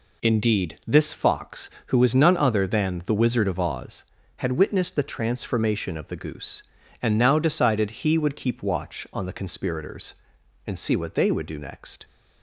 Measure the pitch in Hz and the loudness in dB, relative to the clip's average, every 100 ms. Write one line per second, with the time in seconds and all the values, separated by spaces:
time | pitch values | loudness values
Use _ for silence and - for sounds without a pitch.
0 | _ _ 117 110 117 104 90 - - 143 | _ _ 0 2 2 2 0 -6 2 2
1 | 151 - 123 73 - - - - - 123 | 2 0 0 0 -6 -16 -16 -18 -2 2
2 | 123 131 151 185 135 104 95 107 95 90 | 4 6 4 4 2 2 2 0 0 -2
3 | - 104 117 120 101 90 87 65 - - | -2 2 2 4 0 0 -2 -2 -10 -16
4 | _ _ _ - 127 127 196 190 180 - | _ _ _ -6 -4 2 2 2 0 -2
5 | - - 113 123 - 120 110 107 - 80 | -4 -4 -2 -2 -2 0 2 0 -4 -8
6 | 76 90 82 - - - - _ - - | -8 -8 -8 -10 -12 -12 -18 _ -20 -4
7 | 117 107 123 151 156 - 123 110 104 - | 0 4 4 4 2 2 2 2 -2 0
8 | 156 160 151 147 127 120 98 82 90 - | 0 2 0 -2 -4 -2 -2 -2 -4 -14
9 | - - 92 - 95 - 95 80 76 - | -8 -6 -4 -4 -6 -4 -4 -4 -8 -8
10 | - - _ _ _ _ - 92 - 110 | -10 -10 _ _ _ _ -8 -6 0 0
11 | 82 - 196 110 78 76 71 - - - | 0 0 0 0 -4 -8 -8 -12 -16 -16
12 | - _ _ _ | -18 _ _ _